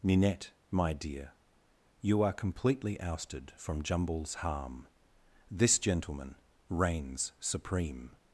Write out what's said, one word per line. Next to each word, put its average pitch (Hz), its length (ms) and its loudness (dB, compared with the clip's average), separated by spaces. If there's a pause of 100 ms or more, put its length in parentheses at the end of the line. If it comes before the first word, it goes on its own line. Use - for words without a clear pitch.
Ninette, 95 500 4 (180)
my 87 220 2
dear, 71 400 -8 (640)
you 104 240 4
are 98 100 2
completely 104 680 0
ousted 80 580 -8
from 78 260 -4
Jumble's 82 520 -2
harm. 67 520 -6 (640)
This 110 260 4
gentleman 71 580 -2 (340)
reigns 82 680 0
supreme." 71 800 -4 (180)